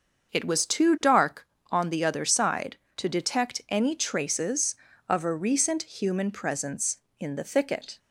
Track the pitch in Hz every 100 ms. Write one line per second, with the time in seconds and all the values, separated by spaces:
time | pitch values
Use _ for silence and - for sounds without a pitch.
0 | _ _ _ 165 160 165 - - 330 320
1 | 277 240 147 - _ _ _ 175 175 160
2 | 160 151 151 - 196 - - - _ -
3 | 185 175 - 254 247 - - 208 254 320
4 | - 185 147 - 170 277 - - - _
5 | - 185 170 160 202 269 - 320 - -
6 | 196 185 196 202 160 139 143 143 - -
7 | _ _ 143 139 - 277 277 - - -
8 | _